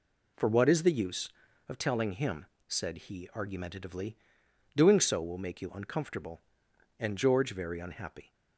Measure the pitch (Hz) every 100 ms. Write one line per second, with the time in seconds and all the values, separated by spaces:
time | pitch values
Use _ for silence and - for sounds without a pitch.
0 | _ _ _ _ 113 113 127 165 175 135
1 | 92 87 - _ _ _ - 135 143 120
2 | 110 95 139 78 - _ _ - 87 82
3 | - 95 87 110 101 95 90 95 92 90
4 | 104 - _ _ _ _ _ 139 170 202
5 | - 92 82 90 92 - 90 98 101 160
6 | 143 98 82 82 _ _ _ _ _ _
7 | 110 98 131 131 131 92 85 85 87 -
8 | 87 - - _ _